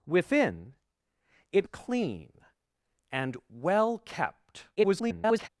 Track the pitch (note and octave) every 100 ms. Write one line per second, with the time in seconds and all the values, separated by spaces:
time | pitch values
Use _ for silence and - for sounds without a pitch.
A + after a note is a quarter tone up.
0 | - F3 E3 C#4+ A3 E2+ G2+ - _ _
1 | _ _ _ _ _ G3+ G3 - - B3
2 | F3+ F2+ B1+ _ _ _ _ _ _ _
3 | _ C3+ C3 B2 _ A2+ D3 G3+ A3 A3+
4 | - - C3 - _ - - - G3 F#3+
5 | A#3 E3+ G#3+ A3+ - _